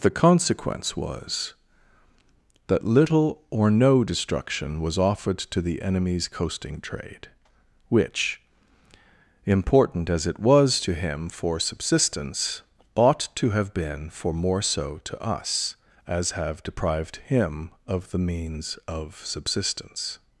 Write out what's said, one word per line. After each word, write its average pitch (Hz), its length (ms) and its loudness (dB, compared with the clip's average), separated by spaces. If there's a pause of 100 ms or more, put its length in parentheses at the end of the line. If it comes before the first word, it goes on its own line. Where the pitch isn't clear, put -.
The 196 80 6
consequence - 880 2
was, - 560 -8 (1120)
that - 180 0
little 156 680 4
or 107 180 4
no 123 340 6
destruction 78 760 -4
was 82 160 -2
offered 95 400 2 (160)
to 95 80 2
the 85 220 -2
enemy's 90 440 0
coasting - 540 -6
trade, - 460 -12 (600)
which, - 540 0 (1040)
important 98 640 4
as 82 160 0
it 85 140 -4
was 135 400 4
to 90 160 -2
him 80 340 -4
for 82 300 -4
subsistence, - 1040 -2 (320)
ought 131 400 4
to 123 160 0
have 101 240 -2
been 76 340 -6
for 82 240 -4
more 92 300 0
so 76 400 -4
to - 180 -10
us, - 540 -4 (320)
as 87 240 -2
have 78 320 -6
deprived 80 540 -4
him 82 520 -2 (160)
of 92 240 -4
the 90 140 0
means 82 540 -4 (100)
of 80 360 -10
subsistence. - 960 -6 (220)